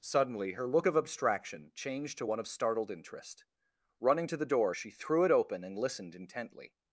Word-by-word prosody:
Suddenly 115 -9 +1
her 125 +7 -4
look 165 +9 +4
of 180 -4 +4
abstraction 155 - 0
changed 140 +2 -6
to - - -4
one 110 0 -1
of 115 - -5
startled 115 -1 -1
interest. 80 - -13 0.5
Running 170 0 +4
to 165 - -4
the 155 -1 -2
door - - +3
she - - -7
threw 160 +3 +2
it 185 - +5
open 90 - +3
and 95 +2 -10
listened 95 -9 -4
intently. 90 -1 -11
125 Hz, 190 wpm, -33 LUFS, 95-155 Hz, 0.5 s, it